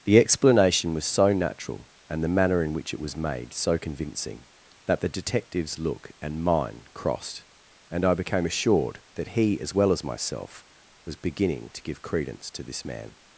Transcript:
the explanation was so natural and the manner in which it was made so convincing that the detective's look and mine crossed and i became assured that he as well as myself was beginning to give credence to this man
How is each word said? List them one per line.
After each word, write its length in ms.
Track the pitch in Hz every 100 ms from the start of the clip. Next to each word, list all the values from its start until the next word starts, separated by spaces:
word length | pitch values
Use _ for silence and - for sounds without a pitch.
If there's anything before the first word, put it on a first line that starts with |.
the 140 | - 107
explanation 760 | - - 135 117 95 - 85
was 100 | 80
so 260 | - - 101
natural 560 | 98 87 - - 53 - _ -
and 140 | 80
the 120 | 80
manner 280 | 92 92 90
in 100 | 80
which 180 | 78 -
it 80 | -
was 160 | 76
made 380 | 78 78 64 60
so 240 | - - 85
convincing 680 | 82 71 76 - - 55 - - - - -
that 140 | 87
the 80 | -
detective's 680 | - - 123 - 90 78 -
look 360 | 80 60 - -
and 240 | 76 78
mine 420 | 85 82 58 57 -
crossed 500 | - - 58 - - - _ _ _ _
and 140 | 85
i 100 | 92
became 320 | 87 92 95 85
assured 540 | - 117 92 62 - _
that 200 | - 82
he 240 | 117 110 92
as 160 | 76
well 160 | 95 101
as 140 | 85
myself 600 | 73 57 - 60 - - - - _ -
was 120 | - 73
beginning 540 | 87 71 95 67 58
to 100 | -
give 180 | - 76
credence 480 | - 85 65 53 -
to 120 | -
this 220 | 64 -
man 340 | - 58 55 53 -